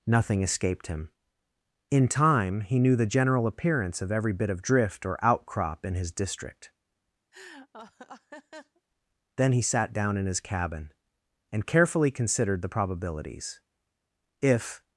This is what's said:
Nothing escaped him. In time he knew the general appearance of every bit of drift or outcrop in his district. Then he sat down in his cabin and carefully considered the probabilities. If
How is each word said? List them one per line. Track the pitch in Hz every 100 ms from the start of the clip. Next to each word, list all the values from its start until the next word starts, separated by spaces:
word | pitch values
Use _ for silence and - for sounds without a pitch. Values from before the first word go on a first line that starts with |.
| -
Nothing | 117 - 101
escaped | 95 - 92 90 -
him. | 78 80 _ _ _ _ _ _ _ _
In | 139 123
time | 131 156 139 95 101
he | 101 127
knew | 127
the | 123
general | 110 131 131 131 113
appearance | - 170 151 92 -
of | 95
every | 107 110
bit | 92 104
of | 90
drift | - 131 104 -
or | 95 90
outcrop | 117 120 - - 82 78
in | 95
his | 90 87
district. | - 98 - 64 - - _ _ _ _ _ _ 392 381 302 262 220 226 _ 254 254 _ 302 _ 311 - _ _ _ _ _ _ -
Then | 131
he | 123
sat | 113 123 110
down | 107 104 101
in | 98
his | 90
cabin | - 92 87 80 76 _ _ _ _ _ _
and | 107 -
carefully | 160 170 170 143
considered | 131 113 - 104 95
the | 92
probabilities. | 113 98 90 90 76 71 - - - _ _ _ _ _ _ _ _
If | 139 117 - - _